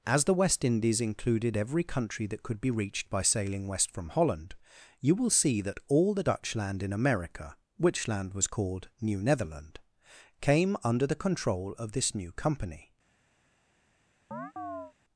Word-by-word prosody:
As 140 +5 +5
the 190 - +4
West 185 -4 +3
Indies 115 -3 +3
included 115 +1 -1
every 130 +12 0
country 120 -7 -4
that 110 +1 -9
could 115 -4 -7
be 130 +4 0
reached 105 -2 -3
by 100 -4 -2
sailing 100 -1 +2
west 95 -1 +2
from 85 -4 -10
Holland, 95 - 0 0.5
you 150 +6 +5
will 235 +3 0
see 145 - +6
that 100 0 -7
all 170 +9 +4
the 195 -2 -2
Dutch - - -1
land 100 -3 -4
in 100 0 -4
America, 110 - -2 0.2
which 175 -4 +2
land 100 -3 -4
was 100 0 +3
called 95 -4 -5
New 105 -3 -2
Netherland, 80 - -1 0.6
came 175 +8 +3
under 120 +4 +2
the 155 - -1
control 115 - -2
of 115 -2 -9
this 130 - +1
new 95 -6 -8
company. 150 - -5
115 Hz, 160 wpm, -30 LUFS, 100-140 Hz, 0.6 s, see